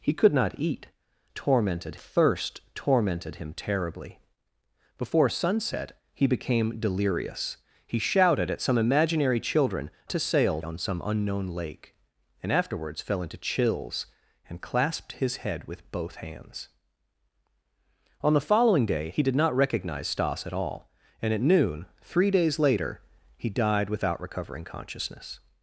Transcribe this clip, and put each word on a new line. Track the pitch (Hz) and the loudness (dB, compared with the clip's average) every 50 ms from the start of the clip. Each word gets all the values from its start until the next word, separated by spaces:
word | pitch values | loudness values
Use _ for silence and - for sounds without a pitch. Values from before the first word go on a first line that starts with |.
He | - - 156 | 0 -2 2
could | - - 202 147 | 6 6 6 6
not | 135 110 92 - - | 6 2 2 0 -2
eat, | 147 170 - - - - _ _ _ _ _ _ _ _ | -2 -2 -2 -4 -8 -20 _ _ _ _ _ _ _ _
tormented | _ - - 143 135 123 107 98 87 87 - 95 87 - | _ -6 0 2 4 4 4 2 0 -2 -4 -8 -10 -12
thirst | - - - 170 165 135 90 92 - - - - _ _ | -18 -2 2 4 4 4 2 0 -4 -8 -10 -14 _ _
tormented | _ - - 151 135 120 107 101 87 90 - 92 82 | _ -6 0 2 2 4 4 2 0 -2 -4 -8 -8
him | - 80 78 | -8 -10 -10
terribly. | 80 - - - 101 98 90 82 80 90 69 - - _ _ _ _ _ _ _ _ _ _ _ _ _ _ _ _ | -10 -8 -4 -2 -2 0 -2 -4 -6 -8 -12 -12 -14 _ _ _ _ _ _ _ _ _ _ _ _ _ _ _ _
Before | _ 127 - - 165 143 120 | _ -6 0 4 4 4 4
sunset | - - - 170 202 226 - - - - 65 - - _ _ _ _ | 2 0 0 0 0 0 -2 -4 -6 -6 -8 -10 -12 _ _ _ _
he | - 139 | 0 2
became | 127 127 - - - 123 117 113 113 113 113 | 2 2 0 0 0 2 2 2 0 -2 -2
delirious. | 110 104 92 95 101 101 90 76 53 - 95 - - - - _ _ _ _ _ _ | -2 0 0 2 2 2 0 0 -2 -4 -6 -6 -8 -8 -10 _ _ _ _ _ _
He | _ - 113 | _ -4 -2
shouted | - - - 190 185 180 151 113 90 82 | -2 2 4 4 6 6 4 4 2 0
at | 85 - | 0 -2
some | - - 123 117 | 0 2 2 4
imaginary | 110 117 135 147 160 156 165 156 143 131 123 113 | 4 4 4 4 2 2 2 2 2 2 2 0
children | - - - 156 143 117 98 73 69 76 _ _ _ - | -2 0 2 2 2 2 0 -4 -6 -6 _ _ _ -6
to | - 165 | -4 -4
sail | - - - 151 127 101 80 82 | -2 0 2 4 4 4 2 0
on | 78 80 82 82 | -2 -6 -6 -6
some | - - 92 87 - | -4 -2 -2 -2 -2
unknown | 104 110 107 104 101 98 98 98 92 | 0 0 0 0 0 0 -2 -2 -2
lake, | 85 87 87 78 - _ - - _ _ _ _ _ _ _ _ _ _ | -4 -4 -4 -6 -6 _ -18 -20 _ _ _ _ _ _ _ _ _ _
and | - 95 | -4 0
afterwards | 117 170 - - 113 82 78 78 82 - | 0 0 0 -2 -6 -6 -6 -6 -8 -10
fell | - - 104 90 | -4 -4 -2 -2
into | 90 80 - | -2 -6 -10
chills, | - - - - - 123 117 95 76 62 60 - - - - _ _ _ _ _ _ _ - | -10 -8 -4 -2 0 2 2 0 -2 -4 -8 -8 -10 -10 -12 _ _ _ _ _ _ _ -12
and | 85 85 | -12 -12
clasped | - - - 120 135 160 160 - - - | -8 -2 0 0 0 0 -4 -8 -12 -16
his | - - 135 127 - | -6 -4 -4 -4 -4
head | - - 107 85 85 - | -4 -6 -6 -6 -6 -6
with | - 85 - - - | -10 -12 -12 -12 -8
both | - 92 85 85 - | -6 -4 -4 -6 -8
hands. | - - 80 78 - - - - - - _ _ _ _ _ _ _ _ _ _ _ _ _ _ _ _ _ _ _ _ _ _ _ _ _ _ _ _ _ _ _ | -10 -12 -12 -12 -14 -16 -14 -14 -16 -16 _ _ _ _ _ _ _ _ _ _ _ _ _ _ _ _ _ _ _ _ _ _ _ _ _ _ _ _ _ _ _
On | - 151 151 | 2 4 4
the | 143 - - | 4 4 4
following | 208 220 247 233 196 147 117 | 4 4 6 4 4 4 4
day | 98 87 76 78 80 | 2 0 -2 -2 -2
he | - - 139 | -2 0 0
did | 135 127 | 2 2
not | 139 160 156 123 | 2 0 2 2
recognize | 131 139 - - 101 95 87 76 71 - | 2 0 2 0 -2 -2 -4 -6 -6 -6
Stas | - - - 85 76 71 - - | -6 -2 -2 0 -2 -2 -4 -6
at | 87 90 | -6 -4
all, | 92 92 78 - - - _ _ _ _ _ _ _ | -4 -4 -4 -6 -10 -14 _ _ _ _ _ _ _
and | - 110 110 | -2 -2 0
at | 101 | 2
noon, | 120 151 185 180 123 90 76 78 92 - _ _ | 2 4 4 4 4 2 -2 -6 -10 -14 _ _
three | _ - - 170 196 202 | _ -2 0 2 2 4
days | 185 185 170 160 143 - | 2 2 2 2 2 2
later, | 151 139 123 95 80 65 - - - _ - _ _ - _ | 4 4 4 2 0 -4 -6 -10 -16 _ -20 _ _ -20 _
he | _ - 113 | _ -6 -4
died | 98 - 113 107 107 104 104 98 | 0 0 2 2 2 2 0 0
without | 107 - - 92 87 - | -2 0 0 0 0 -2
recovering | 87 92 - 92 85 - 67 78 85 | -6 -6 -6 -8 -6 -6 -8 -10 -10
consciousness. | - - - - - - - - - - - - - - - _ _ _ _ | -10 -10 -10 -10 -10 -8 -8 -8 -8 -10 -12 -14 -16 -16 -18 _ _ _ _